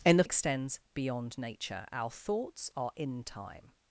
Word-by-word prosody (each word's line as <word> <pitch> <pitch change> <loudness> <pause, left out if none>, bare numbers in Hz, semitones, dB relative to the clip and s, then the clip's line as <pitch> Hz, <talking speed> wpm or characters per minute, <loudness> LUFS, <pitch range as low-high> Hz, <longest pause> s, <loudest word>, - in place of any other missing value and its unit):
In 170 0 +11
the 180 - +10
extends 135 -6 +2
beyond 125 -4 -2
nature. 110 -5 -5
Our 115 0 -2
thoughts 215 - -2
are 120 -1 -1
in 130 -6 -4
time. 100 -5 -11
130 Hz, 155 wpm, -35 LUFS, 120-155 Hz, -, In